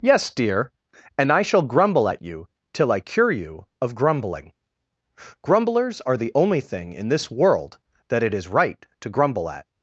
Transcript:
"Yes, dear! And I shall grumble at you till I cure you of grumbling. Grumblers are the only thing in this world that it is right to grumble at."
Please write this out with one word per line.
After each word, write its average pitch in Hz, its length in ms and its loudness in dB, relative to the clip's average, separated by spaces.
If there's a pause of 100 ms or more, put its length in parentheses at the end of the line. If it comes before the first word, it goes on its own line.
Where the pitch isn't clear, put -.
"Yes, 262 280 4
dear! 110 400 -2 (440)
And 139 160 2
I 175 120 4
shall 202 180 2
grumble 143 480 2
at 90 160 -2
you 82 240 -12 (260)
till 131 200 2
I 98 80 0
cure 233 320 0
you 80 320 -8 (160)
of 120 160 -4
grumbling. 107 560 -2 (920)
Grumblers 233 600 0
are 127 140 0
the 113 200 -4
only 175 240 2
thing 87 320 -10
in 101 160 -8
this 147 200 -2
world 120 500 0 (280)
that 117 160 0
it 107 100 0
is 92 140 -4
right 120 400 -2 (140)
to - 80 -12
grumble 110 400 -2
at." 71 180 -12 (160)